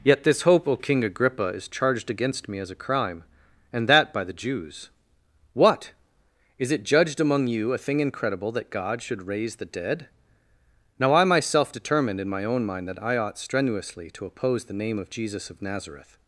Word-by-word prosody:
Yet 140 Hz, 0 st, +6 dB
this 150 Hz, -2 st, +4 dB
hope, 175 Hz, 0 st, +6 dB
O -, -, +2 dB
king 135 Hz, -4 st, +1 dB
Agrippa, 120 Hz, +1 st, 0 dB
is -, -, -8 dB
charged 130 Hz, -3 st, -1 dB
against 125 Hz, +1 st, -3 dB
me 100 Hz, -, -7 dB
as 95 Hz, -1 st, -8 dB
a 95 Hz, -, -14 dB
crime, 105 Hz, -11 st, -2 dB, 0.5 s
and 120 Hz, -2 st, -3 dB
that 150 Hz, +2 st, +8 dB
by 100 Hz, -, -2 dB
the 95 Hz, +1 st, -10 dB
Jews. 110 Hz, -, -7 dB, 0.6 s
What! -, -, +5 dB, 0.6 s
is 130 Hz, +2 st, -2 dB
it 155 Hz, -, 0 dB
judged 155 Hz, 0 st, +4 dB
among 140 Hz, -4 st, +3 dB
you 115 Hz, +1 st, -1 dB
a -, -, 0 dB
thing 145 Hz, +1 st, -1 dB
incredible 140 Hz, -2 st, -3 dB
that -, -, -6 dB
God -, -, -4 dB
should 95 Hz, -, -7 dB
raise 105 Hz, +3 st, -5 dB
the -, -, -10 dB
dead?" -, -, -5 dB, 0.9 s
Now 130 Hz, +2 st, +4 dB
I 175 Hz, -, +9 dB
myself 155 Hz, -5 st, +3 dB
determined 130 Hz, -10 st, -1 dB
in 95 Hz, 0 st, -5 dB
my 95 Hz, 0 st, -4 dB
own 120 Hz, +2 st, -1 dB
mind 95 Hz, -2 st, -6 dB
that 95 Hz, +1 st, -10 dB
I 120 Hz, +3 st, 0 dB
ought 105 Hz, -3 st, -3 dB
strenuously 105 Hz, -10 st, -3 dB
to 100 Hz, -, -12 dB
oppose 125 Hz, +4 st, -2 dB
the 105 Hz, -, -13 dB
name 105 Hz, +1 st, -4 dB
of 95 Hz, -, -9 dB
Jesus 110 Hz, -6 st, -7 dB
of 85 Hz, -, -19 dB
Nazareth. 95 Hz, -8 st, -10 dB
115 Hz, 195 wpm, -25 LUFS, 100-135 Hz, 0.9 s, I